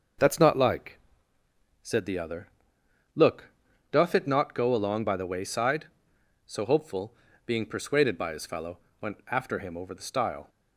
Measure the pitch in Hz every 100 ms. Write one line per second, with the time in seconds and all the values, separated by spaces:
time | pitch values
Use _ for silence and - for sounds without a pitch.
0 | _ - 139 - 156 - 123 90 - -
1 | _ _ _ _ _ _ _ _ - 117
2 | 92 90 80 85 95 _ _ _ _ _
3 | _ - 147 - - _ _ _ _ 143
4 | 175 196 139 135 147 - 123 120 101 107
5 | 107 95 90 92 98 - 120 156 - _
6 | _ _ _ _ _ - 107 151 - 95
7 | 104 _ _ _ - 117 104 98 - 143
8 | 127 90 85 76 - 85 82 87 _ _
9 | 107 95 - 127 - 98 95 85 92 92
10 | - 135 107 73 - _ _